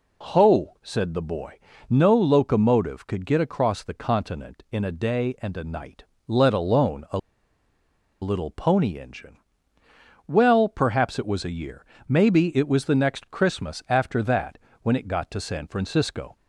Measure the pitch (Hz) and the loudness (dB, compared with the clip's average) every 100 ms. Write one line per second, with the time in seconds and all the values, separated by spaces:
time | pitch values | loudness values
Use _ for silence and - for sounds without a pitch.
0 | _ _ - 170 208 101 80 _ - 113 | _ _ 0 4 6 6 0 _ -6 -4
1 | 90 85 78 80 64 - _ - - 127 | -2 -4 -6 -8 -10 -18 _ -20 0 4
2 | 180 233 165 143 - 110 110 120 80 65 | 4 4 4 2 2 2 4 2 0 -10
3 | - 101 92 151 156 - 120 101 - 104 | -10 -8 -2 -2 -2 -2 -2 -2 -10 -8
4 | - 110 - 80 64 - - 110 98 85 | -2 -2 -2 -10 -12 -20 -8 -4 -4 -4
5 | 113 123 123 - 107 87 80 82 69 - | -4 -2 -4 -6 -8 -8 -8 -10 -12 -20
6 | _ _ - 113 131 104 87 123 120 71 | _ _ -4 2 2 2 2 2 2 -4
7 | 73 95 _ _ _ _ _ _ _ _ | -8 -8 _ _ _ _ _ _ _ _
8 | _ _ 95 98 78 - 160 196 127 73 | _ _ -6 -4 -6 -4 0 2 0 -4
9 | 64 - - _ _ _ _ _ _ _ | -14 -20 -20 _ _ _ _ _ _ _
10 | _ _ - 151 247 226 214 - 131 117 | _ _ -2 4 6 4 2 0 0 2
11 | 123 - 104 98 90 85 76 - _ - | 0 -2 -4 -4 -4 -6 -8 -12 _ -20
12 | - 139 220 175 170 135 147 135 - 135 | 0 4 6 4 4 0 2 0 2 2
13 | 135 - - - 190 - 80 - - 127 | 2 -2 -18 0 0 0 -10 -10 -2 0
14 | - 120 107 127 - - _ _ 113 123 | 0 -4 0 -2 -2 -16 _ _ -2 -2
15 | 92 92 82 101 - 80 78 98 95 160 | -2 -6 -6 -10 -8 -8 -6 -6 -2 -2
16 | 139 - 67 - | -2 -6 -14 -18